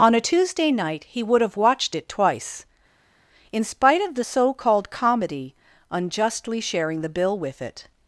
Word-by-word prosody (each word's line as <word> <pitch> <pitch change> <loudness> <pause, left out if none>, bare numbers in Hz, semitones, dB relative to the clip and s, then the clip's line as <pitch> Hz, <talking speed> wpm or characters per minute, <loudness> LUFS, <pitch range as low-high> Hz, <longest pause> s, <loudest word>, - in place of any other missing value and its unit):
On 225 +1 +8
a 230 - +4
Tuesday 345 +3 +2
night 155 - -2
he 240 -2 -5
would 240 +2 +4
have 215 -3 0
watched 235 +5 +3
it - - -7
twice, - - -1 0.9
in 220 0 -1
spite 275 - +4
of 370 -9 -4
the 245 - -1
so 255 +2 +1
called 210 -5 +1
comedy 170 - -1 0.3
unjustly 220 +6 -2
sharing 160 -6 -2
the 160 - -5
bill 185 +5 -1
with 135 -7 -8
it. - - -12
225 Hz, 170 wpm, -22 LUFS, 175-245 Hz, 0.9 s, On